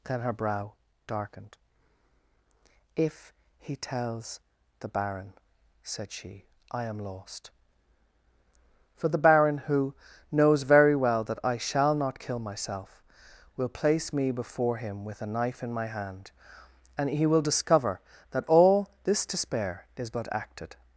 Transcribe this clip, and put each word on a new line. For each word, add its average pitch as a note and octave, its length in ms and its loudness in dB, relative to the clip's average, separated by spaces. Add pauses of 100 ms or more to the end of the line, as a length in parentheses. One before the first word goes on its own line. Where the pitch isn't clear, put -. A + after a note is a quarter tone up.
Then B2+ 160 -6
her A#2+ 120 -4
brow G#2 400 -4 (320)
darkened. G#2 540 -10 (1400)
"If - 400 -4 (240)
he - 160 -10
tells A#2+ 640 -8 (400)
the - 80 -12
baron," G2 480 -6 (480)
said - 280 -12
she, G2 360 -16 (240)
"I A#2+ 140 -6
am A2 120 -8
lost, F#2+ 540 -12 (1400)
for D#3+ 140 -2
the D#3+ 100 -2
baron, D3+ 480 6
who C#3 260 0 (380)
knows D3+ 300 4
very D3 340 8
well A#2 300 2
that A2+ 180 -6
I B2 160 -2
shall C#3+ 380 2
not C#3 240 -4
kill B2 180 -6
myself, G2+ 640 -10 (540)
will B2+ 120 -2
place D#3 440 0
me C3+ 180 0
before A#2+ 460 -2
him G2+ 280 -8
with G#2 160 -10
a A2+ 60 -6
knife A#2+ 380 -4
in A#2+ 80 -6
my A2+ 160 -4
hand, G2+ 420 -10 (680)
and C#3+ 140 -2
he D3+ 160 0
will D#3 160 4
discover C#3+ 580 2 (300)
that B2+ 160 -2
all F#3+ 440 6 (120)
this - 240 -2
despair G2+ 680 -6
is A#2+ 160 -8
but A#2 200 -6
acted." - 440 -10 (200)